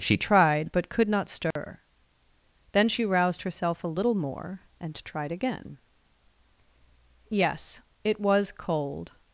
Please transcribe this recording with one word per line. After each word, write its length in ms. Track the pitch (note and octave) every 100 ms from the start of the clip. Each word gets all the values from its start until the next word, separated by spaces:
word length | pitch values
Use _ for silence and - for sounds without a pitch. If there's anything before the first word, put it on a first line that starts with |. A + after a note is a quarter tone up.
She 160 | - G#3
tried, 540 | - G3+ D#3+ D3+ D#3+
but 160 | F3+ E3+
could 220 | - G#3+
not 180 | G#3 -
stir. 520 | - E3 D3+ - F3 _ _ _ _ _ _ _ _ _
Then 160 | G3+ A3
she 160 | -
roused 380 | A3 F#3 F3+ F3
herself 420 | F#3+ - F3 E3+
a 40 | E3+
little 260 | D#3+ A#3
more 480 | G#3 C#3 - E3+ F#3 _ _
and 160 | E3 D3+
tried 280 | - D#3+ D3
again. 460 | F3 B3+ G#3+ - C#3+ _ _ _ _ _ _ _ _ _ _ _ _ _ _ _
Yes, 520 | G#3 E3+ - - - _ _
it 160 | G#3+ G#3
was 320 | G3+ G3 G3+
cold 600 | - - D#3+ C#3 D3+ E3+ _ _